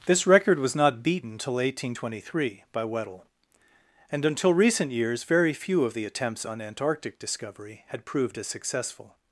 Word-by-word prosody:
This 180 0 +5
record 195 -1 +8
was 130 -2 -1
not 145 -6 +3
beaten 160 -9 -2
till 125 +2 -3
eighteen 130 0 -2
twenty 115 -3 -8
three, 125 - -3
by 115 -1 -3
Weddell, 110 -4 -7 0.8
and 145 0 -4
until 155 +4 +3
recent 195 - +4
years 120 0 -2
very 165 -1 +4
few 185 +5 0
of 115 - -1
the 110 -2 -5
attempts 115 +2 -4
on 110 0 -8
Antarctic 140 +9 -4
discovery 105 -1 -8
had - - -11
proved - - -2
as - - -7
successful. - - -6
130 Hz, 175 wpm, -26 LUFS, 110-165 Hz, 0.8 s, record